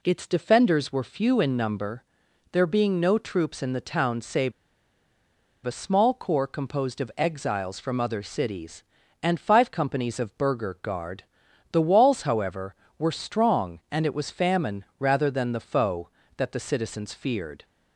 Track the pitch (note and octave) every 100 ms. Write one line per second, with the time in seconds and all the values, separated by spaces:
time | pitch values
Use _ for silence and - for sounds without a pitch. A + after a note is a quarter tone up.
0 | - F3 - E3+ - A3 A#3+ D3+ C#3 C3+
1 | B2 - A3+ B3+ C#3+ B2 A2 G#2 G2+ A#2+
2 | _ _ _ _ _ F3+ F3+ G#3 G#3 F3+
3 | F3 A3 - F#3 D#3 - C3 B2+ - E3+
4 | C3 A#2 - D3+ C3 - _ _ _ _
5 | _ _ _ _ _ _ B2+ - - F#3+
6 | A#3 B3 - D3+ C3+ - C3+ C#3+ C3 -
7 | A#2+ - E3 D3+ C3+ G#2 F#2 F#2+ - B2+
8 | A#2+ G#2+ G2 - B2 F#2+ E2 - _ _
9 | _ _ E3+ E3+ - A3 - - C#3 C3+
10 | A#2+ A2+ A2+ _ C#3 A#2+ G#2 F2+ - F#2
11 | E2+ G2 _ _ _ _ _ E3+ D#3+ G3
12 | C4 C4 D3 A2+ F#2+ F#2+ F#2+ _ _ _
13 | D#3+ - - G#3+ A3+ D3 F#2 E2+ _ D#3
14 | D#3 C3+ C#3+ - F3+ F#3 C3 G2+ - _
15 | C3+ C3+ D3 C3 B2 A#2 - D3 G#2+ F2
16 | E2+ _ _ - C3 B2+ - C3 A2 A2
17 | G#2 - C#3 A2+ D#2+ C#2+ - _ _